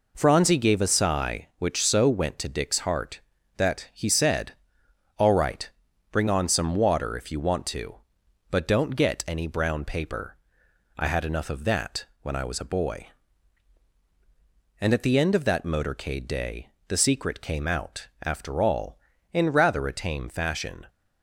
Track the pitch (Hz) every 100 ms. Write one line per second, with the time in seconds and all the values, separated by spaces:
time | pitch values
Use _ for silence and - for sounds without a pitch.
0 | _ - 147 156 175 165 113 101 98 -
1 | 92 73 64 57 - _ 87 - - 107
2 | 135 107 76 - 73 73 69 - 95 80
3 | - - _ _ _ - 95 - - -
4 | 80 - 156 73 55 - _ _ _ _
5 | _ - 104 95 69 - - _ _ _
6 | _ 104 107 95 90 - 82 92 110 82
7 | 57 60 - 76 82 90 - 65 52 -
8 | _ _ _ _ _ 92 82 107 151 135
9 | 127 - - 82 82 80 80 76 73 85
10 | 76 - - _ _ _ _ _ _ -
11 | 73 82 82 80 - 71 76 101 55 -
12 | - _ 73 67 64 - 65 92 76 50
13 | - _ _ _ _ _ _ _ _ _
14 | _ _ _ _ _ _ _ _ 104 120
15 | 127 131 165 196 131 87 85 76 71 67
16 | - 67 64 69 60 58 - _ _ 156
17 | - 135 85 - - 78 76 82 - -
18 | - _ - 76 - 71 107 65 50 -
19 | _ _ _ 170 165 147 165 90 67 -
20 | 87 73 60 - 82 - - 50 - _
21 | _ _